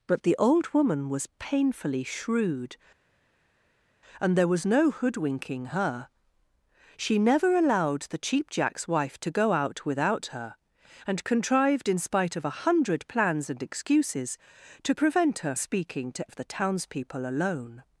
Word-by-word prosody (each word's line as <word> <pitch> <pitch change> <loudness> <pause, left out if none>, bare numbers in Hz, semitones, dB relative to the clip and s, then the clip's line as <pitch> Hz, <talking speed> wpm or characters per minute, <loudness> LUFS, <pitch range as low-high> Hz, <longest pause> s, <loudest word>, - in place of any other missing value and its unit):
But 180 - +1
the 175 - +4
old 300 +11 +4
woman 255 - +2
was 140 0 -3
painfully 250 - -1
shrewd, 165 - -2 1.4
and 185 -2 +2
there 180 -1 +6
was 180 0 +1
no 280 +9 +5
hoodwinking 140 - -3
her. 145 -6 -3 0.9
She 215 -2 +1
never 300 - +5
allowed 190 - +3
the 160 - -7
Cheap 270 - -1
Jack's - - -2
wife 150 -5 -1
to 170 - -4
go 210 +5 +3
out 145 -5 -1
without 145 0 0
her, 115 -2 -11 0.5
and 190 -3 -2
contrived, 260 +1 +2
in 185 -2 +2
spite 185 0 0
of 165 -3 -6
a 145 - -4
hundred 300 - +1
plans 175 - 0
and 140 -4 -6
excuses, 280 - 0 0.5
to 275 - +1
prevent 310 0 +3
her 145 -5 -4
speaking 140 -8 -3
to - - -9
of - - -23
the 130 - -9
townspeople 145 -10 -4
alone. 130 -4 -4
180 Hz, 145 wpm, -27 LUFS, -, 1.4 s, there